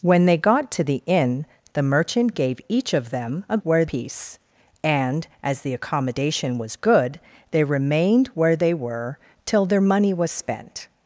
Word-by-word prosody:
When 180 -1 +5
they 175 -1 +6
got 230 - +2
to 170 - 0
the 140 -5 -2
inn, 150 -6 +1 0.3
the 145 - 0
merchant 170 - +2
gave 130 - -2
each 245 +5 0
of 120 -4 -2
them 130 - -5
a 220 - 0
where 165 -5 +2
piece, 130 -6 -8 0.4
and, 150 +1 0 0.2
as 140 -1 -3
the 135 -3 -4
accommodation 135 +1 -2
was 110 -1 -8
good, 160 - +3 0.3
they 160 -2 +3
remained 155 - +2
where 165 0 +2
they 170 0 +2
were 120 -3 -6 0.3
till 210 -3 +2
their 195 +1 +2
money 195 0 +3
was 170 -2 -1
spent. - - -8
160 Hz, 170 wpm, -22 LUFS, 135-185 Hz, 0.4 s, they